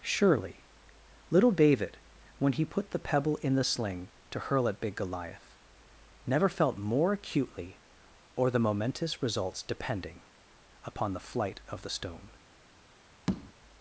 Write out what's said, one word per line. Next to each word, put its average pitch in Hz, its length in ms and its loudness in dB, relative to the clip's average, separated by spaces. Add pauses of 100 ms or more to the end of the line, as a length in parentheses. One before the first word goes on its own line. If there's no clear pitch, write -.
Surely 131 640 2 (640)
little 208 220 6
David, 147 480 4 (400)
when 139 140 4
he 151 100 0
put 202 280 -4
the - 140 -4
pebble 151 320 2
in 135 180 0
the 135 100 4
sling 95 480 -4 (180)
to - 80 -8
hurl 131 300 0
at 98 120 -2
big 104 160 -4
Goliath, 90 640 -8 (680)
never 151 220 2
felt 139 300 2
more 123 340 2
acutely 123 680 -4 (540)
or 127 160 2
the 120 80 2
momentous 113 600 0
results 104 420 -4
depending" 85 580 -6 (640)
upon 104 300 -4
the 90 60 -6
flight 104 480 -6
of 101 140 -10
the 98 80 -12
stone. 92 420 -10 (1500)